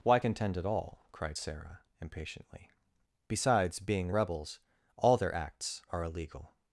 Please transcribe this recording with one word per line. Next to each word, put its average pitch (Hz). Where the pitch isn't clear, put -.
"Why 120
contend 104
at 87
all?" -
cried 78
Sarah, 80
impatiently. -
"Besides, 107
being 92
rebels, 87
all 120
their 92
acts -
are 87
illegal." 80